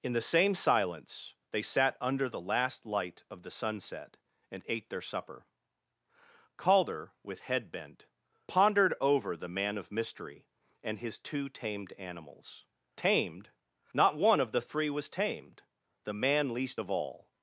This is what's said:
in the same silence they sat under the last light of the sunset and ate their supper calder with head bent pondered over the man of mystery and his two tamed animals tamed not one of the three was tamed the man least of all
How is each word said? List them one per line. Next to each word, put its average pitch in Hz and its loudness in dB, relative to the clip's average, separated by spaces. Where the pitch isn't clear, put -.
in 123 -2
the 117 2
same 190 4
silence 98 0
they 107 0
sat 131 2
under 131 0
the 110 -4
last 117 -2
light 101 -2
of 92 -12
the - -10
sunset 98 -6
and 95 -10
ate 113 -6
their 95 -4
supper 82 -8
calder 117 4
with 95 -8
head 123 -4
bent 78 -12
pondered 196 4
over 120 2
the 87 -6
man 98 0
of 95 -8
mystery 85 -6
and 110 -4
his 110 -6
two 143 -6
tamed 104 -6
animals 87 -12
tamed 113 -2
not 147 4
one 185 6
of 117 0
the 120 2
three 151 -2
was 143 -4
tamed 101 -4
the 107 -4
man 135 2
least 123 -4
of 95 -4
all 82 -2